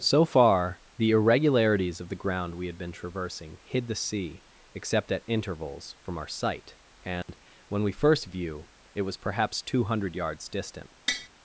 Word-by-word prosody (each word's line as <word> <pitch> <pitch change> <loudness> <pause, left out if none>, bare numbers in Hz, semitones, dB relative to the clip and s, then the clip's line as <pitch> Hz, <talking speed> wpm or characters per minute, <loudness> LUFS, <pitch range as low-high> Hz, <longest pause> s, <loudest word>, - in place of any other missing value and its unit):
So 145 +7 +7
far, 95 - +5 0.2
the 110 -1 +4
irregularities 110 - +5
of 90 - -10
the 100 - -6
ground 90 -2 -3
we 90 +1 -6
had 85 -1 -8
been 85 -1 -8
traversing 90 -1 -8
hid 125 -2 -3
the 110 - -3
sea, 95 -8 -4 0.3
except - - -1
at - - -1
intervals, 95 -10 -4
from - - -8
our - - -7
sight, - - -4 0.3
and, 90 -1 -6 0.3
when 100 +1 -1
we 100 - +1
first 150 +5 +4
view, 85 -5 -8 0.3
it 100 - -1
was 95 -1 -3
perhaps - - -1
two 125 -2 +1
hundred 105 -5 -2
yards 80 -4 -4
distant. - - -8
95 Hz, 170 wpm, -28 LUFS, 90-110 Hz, 0.3 s, So